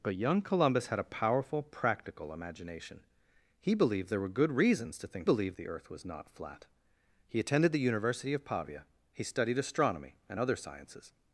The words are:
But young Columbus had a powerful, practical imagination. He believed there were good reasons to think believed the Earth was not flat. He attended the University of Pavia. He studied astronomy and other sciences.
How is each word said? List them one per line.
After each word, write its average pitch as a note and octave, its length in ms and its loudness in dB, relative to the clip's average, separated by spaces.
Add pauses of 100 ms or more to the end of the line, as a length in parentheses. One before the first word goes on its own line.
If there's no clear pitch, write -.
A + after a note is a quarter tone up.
But G2+ 120 0
young C3+ 260 2
Columbus C#3+ 460 4
had G#2 120 0
a G2 40 -2
powerful, C3 580 0
practical G2+ 720 -4
imagination. E2+ 680 -10 (580)
He G#3 160 2
believed G#2 340 2
there G#2 100 2
were G2 100 -2
good C3 220 2
reasons C3+ 480 2
to - 80 -8
think - 200 -4
believed G#2 340 2
the F2 120 -10
Earth E2 220 -10
was D#2 140 -12
not E2 260 -10
flat. D2+ 340 -14 (600)
He A#2 120 -2
attended D3+ 340 2
the D#3 60 0
University B2 540 0
of C#3+ 120 -4
Pavia. D2+ 400 -6 (280)
He - 100 -8
studied B2 360 0
astronomy G2 580 0 (120)
and F#2+ 120 -6
other B2 160 2
sciences. - 580 -12 (200)